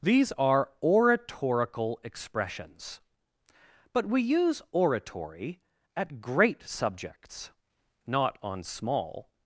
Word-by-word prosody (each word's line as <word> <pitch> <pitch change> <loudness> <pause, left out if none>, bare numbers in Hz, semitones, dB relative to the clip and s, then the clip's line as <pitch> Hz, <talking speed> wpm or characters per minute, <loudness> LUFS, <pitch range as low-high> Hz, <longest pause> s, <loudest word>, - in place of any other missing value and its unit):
These 250 - +5
are 135 0 +3
oratorical 135 - +2
expressions; - - -8 0.9
but 245 -2 +1
we 260 +4 +2
use 315 +5 +2
oratory 165 - -2 0.3
at 160 - -6
great 180 - +3
subjects, 95 -3 -7 0.6
not 130 +2 0
on 95 -3 -8
small. - - -5
145 Hz, 90 wpm, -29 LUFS, -, 0.9 s, These